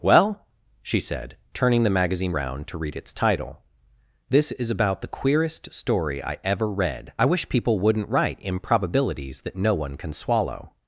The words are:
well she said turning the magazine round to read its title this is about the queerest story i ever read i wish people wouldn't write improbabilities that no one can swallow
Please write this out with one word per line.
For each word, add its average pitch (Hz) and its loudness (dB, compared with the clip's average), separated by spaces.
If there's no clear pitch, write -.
well 175 4
she - 0
said - -2
turning 123 4
the 101 4
magazine 90 2
round 71 -4
to 82 -8
read 76 -4
its - -10
title 95 -2
this 147 2
is 117 -4
about 101 0
the - -10
queerest 156 -2
story 78 -2
i 69 -6
ever 101 0
read 82 -2
i 117 4
wish 170 0
people 113 2
wouldn't 107 2
write 120 -2
improbabilities 92 -2
that - -8
no 101 2
one 69 -4
can 80 -8
swallow 87 -2